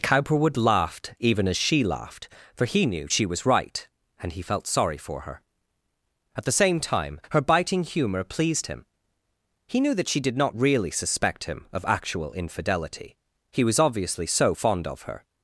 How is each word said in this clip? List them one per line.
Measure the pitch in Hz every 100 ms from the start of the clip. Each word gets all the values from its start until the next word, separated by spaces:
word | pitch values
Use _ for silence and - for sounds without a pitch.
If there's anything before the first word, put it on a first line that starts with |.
Cowperwood | - 139 139 151 156 127
laughed | 113 101 82 - - -
even | 120 107 95
as | 90
she | - 156
laughed, | 107 65 57 - - - -
for | -
he | 120 202
knew | 156 85 71
she | - 101
was | 87
right | 127 117 - - - _ _ _
and | 90
he | 82
felt | - 101 -
sorry | - 98 73
for | - 69
her. | 69 65 _ _ _ _ _ _ _ _ _
At | -
the | 135 -
same | 196 170
time | - 107 73 73 -
her | 156
biting | 139 165 180 185
humor | 160 170 117 92
pleased | 92 - 160 151 -
him. | 64 - _ _ _ _ _ _ _ _
He | 247
knew | 285
that | 220 -
she | 151
did | 131 120
not | 143 110
really | 139 135 85
suspect | - 87 - 101 -
him | - 78 -
of | -
actual | 92 98 - 90 76
infidelity; | 92 85 - 82 90 76 - - _ _ _ _
he | -
was | 117 110
obviously | 156 110 90 - 85
so | - 131
fond | 82 117 92
of | 76 65
her. | - 53 _ _